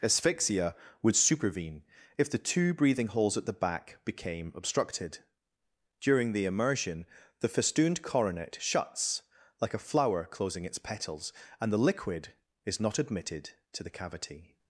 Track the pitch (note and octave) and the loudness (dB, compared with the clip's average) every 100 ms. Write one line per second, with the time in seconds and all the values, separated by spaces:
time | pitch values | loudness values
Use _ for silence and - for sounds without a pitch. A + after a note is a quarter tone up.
0 | A#2 - E3+ F3 - G2 E2+ - - - | 4 4 2 2 0 2 0 -4 -20 2
1 | A2+ - - D3+ G#2 F2+ E2 D#2 _ - | 4 6 4 4 0 -2 -8 -10 _ -20
2 | - - C#3+ - - F3+ F3 E3+ C#3+ B2+ | -12 -2 0 0 0 2 2 4 4 4
3 | A2+ A2 G#2 G#2+ G#2+ G2 F2+ E2 - - | 0 2 2 2 -4 -2 -2 -2 -8 -10
4 | - - F#2 E2+ E2 - - - A2 - | -8 -6 -6 -6 -8 -6 -2 0 -2 -4
5 | F2 - _ _ _ _ _ _ _ _ | -8 -10 _ _ _ _ _ _ _ _
6 | - C3+ A#2 G#2 F#2+ G2 B2 C3+ - E2 | 4 4 4 2 0 2 0 0 -4 -6
7 | E2+ - - _ A2+ - - - D#3+ F3 | -12 -20 -20 _ 0 0 2 4 4 2
8 | - C3+ G#2 E2+ E2 - - - - - | 0 0 2 -2 -8 -6 -2 -2 -2 -4
9 | - - _ _ _ _ A2+ G#2+ - D3+ | -4 -4 _ _ _ _ -4 -4 0 2
10 | C3+ F2+ E2 - G2 F2+ F2 - - G#2 | 2 0 -4 -4 -4 -4 -8 -10 -8 -8
11 | - D#2 - - - - A2+ G#2 C#3+ F#3+ | -8 -8 -10 -14 -20 -6 0 4 4 2
12 | - E2+ D#2 _ _ _ - - A2 B2+ | -4 -6 -8 _ _ _ -8 -2 0 0
13 | C3+ G2 - D#2 - - _ - F2 - | -2 -4 -4 -10 -12 -20 _ -12 -12 -10
14 | F2+ F2+ - - E2 _ | -10 -10 -12 -14 -18 _